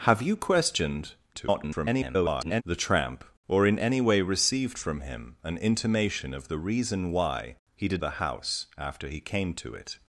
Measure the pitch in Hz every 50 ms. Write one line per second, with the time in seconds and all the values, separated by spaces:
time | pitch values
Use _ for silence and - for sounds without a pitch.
0 | - 123 113 104 123 180 214 214 - - 190 175 160 - - - 82 73 71 73
1 | 76 - - _ _ _ _ - - - 101 - - 73 76 80 76 113 120 131
2 | 131 64 62 95 87 82 76 65 62 80 90 117 - 85 85 - - - 98 82
3 | 67 62 64 - - - _ _ _ - 92 98 101 101 107 - 104 117 131 131
4 | 123 113 104 101 92 90 98 92 - - 131 135 131 120 - - - 87 76 71
5 | 65 67 64 58 57 58 - _ - 82 85 - - 110 113 110 - 113 110 107
6 | 107 98 - - - 67 65 69 67 - 80 78 80 98 113 123 120 - 107 95
7 | 92 87 85 90 87 78 67 57 55 60 60 _ _ _ _ _ 101 95 95 87
8 | 78 71 - - 85 73 62 52 - - - - - _ _ - 73 71 69 -
9 | - 69 76 78 _ - - 101 95 90 80 - - - - - - - - _
10 | _ _ _